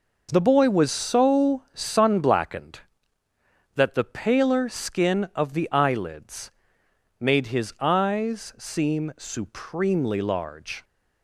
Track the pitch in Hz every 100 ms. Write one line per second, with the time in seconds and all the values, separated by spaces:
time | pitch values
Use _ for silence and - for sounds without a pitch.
0 | _ _ - 185 185 269 269 190 147 -
1 | - 247 262 277 277 269 _ - - -
2 | 220 208 139 95 80 85 76 - _ _
3 | _ _ _ _ _ _ _ - 135 -
4 | 117 - 220 262 262 254 247 - - -
5 | 175 190 202 - 147 151 170 143 143 120
6 | 87 78 - - - _ _ _ _ _
7 | _ _ 123 139 117 127 107 - 143 185
8 | 196 208 226 220 - - - - 151 151
9 | 156 - - - 101 - - 165 196 185
10 | 123 101 101 92 80 76 - - _ _
11 | _ _